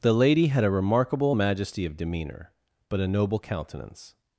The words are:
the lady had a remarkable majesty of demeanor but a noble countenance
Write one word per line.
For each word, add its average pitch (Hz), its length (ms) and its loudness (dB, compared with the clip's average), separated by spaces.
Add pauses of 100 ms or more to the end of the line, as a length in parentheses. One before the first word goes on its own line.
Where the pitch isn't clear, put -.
the 117 120 4
lady 147 340 4
had 135 160 2
a 101 80 2
remarkable 123 640 0
majesty 101 560 0
of 76 100 -8
demeanor 82 560 -6 (360)
but 98 100 -2
a 95 80 0
noble 101 320 0
countenance - 760 -10 (240)